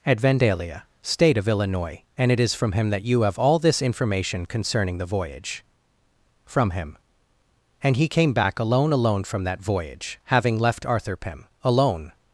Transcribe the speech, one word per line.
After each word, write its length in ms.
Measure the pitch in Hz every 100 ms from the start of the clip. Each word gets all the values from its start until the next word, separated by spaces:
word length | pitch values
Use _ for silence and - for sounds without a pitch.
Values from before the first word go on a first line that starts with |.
"At 140 | - 117
Vandalia, 640 | 135 135 120 90 85 80 - _
State 340 | - - 165 113
of 120 | 101
Illinois." 560 | 104 101 92 85 - _ -
"And 160 | 123
it 80 | 123
is 140 | 117
from 180 | - 117
him 180 | 95 107
that 140 | 101
you 180 | 117 123
have 160 | 104 95
all 220 | 127 165
this 220 | 160 -
information 640 | 131 - 117 95 92 92 85
concerning 520 | 117 98 117 95 90
the 80 | 90
voyage?" 580 | 101 82 69 - - _ _ _ _ _ _ _ _ _
"From 240 | 143 110
him." 280 | 90 76 73 _ _ _ _ _ _ _ _
"And 140 | 139 123
he 120 | 160
came 260 | - 160
back 260 | 113 98 -
alone 320 | 113 123 151
alone 320 | 139 113 101
from 200 | 92 104
that 160 | 92 92
voyage, 600 | 98 98 78 62 - - -
having 320 | 127 117 110
left 280 | 117 - 127
Arthur 300 | 117 - 92
Pym." 300 | - 82 - _
"Alone!" 480 | 131 123 135 85 80 _ _